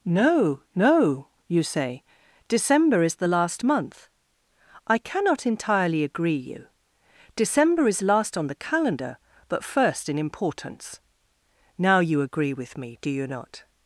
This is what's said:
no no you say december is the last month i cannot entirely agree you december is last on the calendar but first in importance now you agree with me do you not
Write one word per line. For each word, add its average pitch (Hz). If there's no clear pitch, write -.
no 196
no 190
you 170
say 135
december 269
is 165
the 180
last 175
month 240
i 226
cannot 370
entirely 185
agree 165
you -
december 302
is 202
last 208
on 156
the 139
calendar 147
but -
first 233
in 147
importance -
now 185
you 160
agree 139
with 127
me 117
do 147
you 135
not -